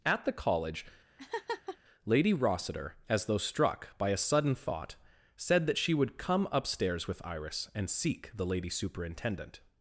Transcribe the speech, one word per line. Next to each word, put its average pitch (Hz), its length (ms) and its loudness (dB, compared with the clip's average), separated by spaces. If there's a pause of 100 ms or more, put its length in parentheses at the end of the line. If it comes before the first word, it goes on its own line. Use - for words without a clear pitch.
At 180 200 0
the 254 80 0
College, 82 520 0 (1200)
Lady 156 300 4
Rossiter, 90 640 -2 (100)
as 110 180 2
though 107 120 2
struck - 600 0
by 101 120 2
a 98 80 2
sudden 147 360 2
thought, - 420 -4 (420)
said 170 280 4
that - 120 2
she - 160 2
would 139 240 2
come 190 340 2
upstairs 92 560 0
with - 180 -6
Iris 78 480 -6
and 101 140 -2
seek - 460 -2
the 92 120 -4
Lady 90 240 -2
Superintendent. 85 920 -6 (180)